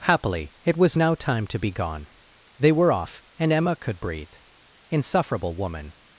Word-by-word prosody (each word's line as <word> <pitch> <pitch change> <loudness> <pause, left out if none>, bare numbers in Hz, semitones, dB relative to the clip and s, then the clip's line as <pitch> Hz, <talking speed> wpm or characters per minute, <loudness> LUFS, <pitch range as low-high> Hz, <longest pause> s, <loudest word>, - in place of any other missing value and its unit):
Happily, 80 -5 +1
it 170 -1 +2
was 180 -2 +5
now 165 0 +4
time 125 -9 -2
to - - -5
be 105 -3 -2
gone. 80 -4 -6 0.5
They 150 +1 +6
were 170 +2 +5
off; - - -2 0.2
and 160 -1 +2
Emma 165 +2 +2
could 110 - -7
breathe. 80 -3 -8 0.6
"Insufferable 125 - 0
woman!" 80 -6 -7
115 Hz, 165 wpm, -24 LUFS, -, 0.6 s, They